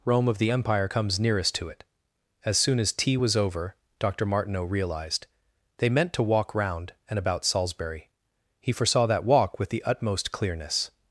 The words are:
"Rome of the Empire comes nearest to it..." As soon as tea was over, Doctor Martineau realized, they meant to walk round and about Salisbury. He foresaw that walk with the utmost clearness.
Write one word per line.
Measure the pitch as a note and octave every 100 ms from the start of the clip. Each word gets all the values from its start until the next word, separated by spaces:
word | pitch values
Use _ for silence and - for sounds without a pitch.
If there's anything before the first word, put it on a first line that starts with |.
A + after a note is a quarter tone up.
"Rome | - B2 B2
of | G#2
the | A2
Empire | B2+ A2+ G#2
comes | G2 A#2 G#2 F#2+
nearest | A2+ G#2 -
to | - E2
it..." | - - _ _ _ _ _
As | A2 G2+
soon | - B2
as | G#2
tea | - - C3
was | A#2+ G#2+
over, | G2 F2+ F2+ - _ _
Doctor | G#2 - G2+
Martineau | G2+ G2+ F#2+
realized, | F2 G2 F#2 D#2+ D#2+ - - _ _ _ _ -
they | A#2+
meant | B2+ F3
to | -
walk | A2 A2 G#2
round | A2 G2 E2+ F2+ _ _
and | G#2+
about | F#2 F2
Salisbury. | - G2 F2+ - E2 D#2+ - _ _ _ _ _
He | -
foresaw | A#2 A#2+ C3 A2+
that | G2+
walk | G2+ C#3 G2 -
with | G2+
the | A2+
utmost | - B2+ A2+ F#2+ -
clearness. | - G2+ E2 D2+ - - _ _